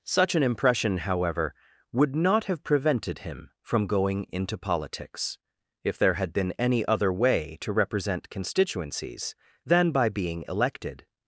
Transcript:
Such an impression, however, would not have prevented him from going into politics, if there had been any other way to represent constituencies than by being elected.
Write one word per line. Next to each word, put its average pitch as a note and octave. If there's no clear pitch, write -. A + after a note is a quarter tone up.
Such -
an D#3
impression, A#2+
however, E2+
would C3
not F#3+
have F3+
prevented C3+
him C#2+
from G#2+
going G2
into F#2
politics, -
if F#2+
there F#2+
had F2
been F#2
any B2
other G2
way F#2+
to -
represent G2+
constituencies E2
than F3
by C3
being F2
elected. F#2